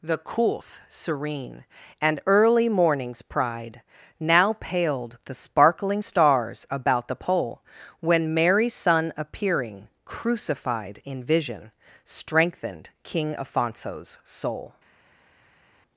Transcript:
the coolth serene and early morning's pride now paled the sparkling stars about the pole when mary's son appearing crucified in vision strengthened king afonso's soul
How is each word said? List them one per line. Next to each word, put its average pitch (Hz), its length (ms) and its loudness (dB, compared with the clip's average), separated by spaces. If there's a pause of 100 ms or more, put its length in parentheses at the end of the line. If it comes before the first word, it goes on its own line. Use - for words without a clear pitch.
the 160 140 -2
coolth - 680 -2
serene 139 760 -6 (380)
and 156 240 2
early 226 440 6
morning's 147 500 2
pride 117 640 -6 (360)
now 170 380 4
paled 139 720 -2
the 135 80 -8
sparkling 190 680 2
stars 135 680 2
about 127 400 0
the 127 80 -4
pole 165 460 -2 (380)
when 160 340 2
mary's 196 400 2
son 165 420 2
appearing 131 720 -4 (160)
crucified 123 1000 -4
in 131 200 -8
vision 123 460 -2 (340)
strengthened 156 840 -2 (140)
king 156 320 -4
afonso's 110 840 -6
soul 104 520 -8 (1200)